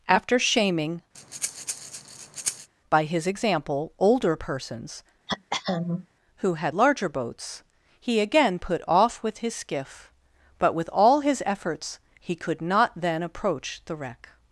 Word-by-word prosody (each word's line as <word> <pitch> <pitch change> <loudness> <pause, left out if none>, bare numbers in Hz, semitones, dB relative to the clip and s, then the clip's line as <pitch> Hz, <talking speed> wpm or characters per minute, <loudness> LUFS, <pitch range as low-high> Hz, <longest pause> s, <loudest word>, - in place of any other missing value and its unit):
After 215 +7 +5
shaming, 170 -9 +2 1.9
by 155 0 +5
his 165 +1 -2
example, 170 - -1
older 200 -5 +4
persons, 130 -7 -9 1.3
who 190 -4 0
had 160 -2 -3
larger 255 +8 +4
boats, - - -8 0.4
he 235 -3 0
again 210 - +4
put 170 -2 -4
off 220 +9 +5
with 220 -1 -4
his 230 0 -4
skiff, 135 -2 -8 0.5
but - - +3
with 165 +1 -4
all 240 +9 +7
his 290 -6 +1
efforts 175 -6 -4 0.2
he 175 -2 -5
could 165 -1 -5
not 200 +8 +3
then 170 -2 -2
approach 170 - -4
the 165 - -7
wreck. 130 -4 -12
180 Hz, 125 wpm, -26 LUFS, 160-220 Hz, 1.9 s, all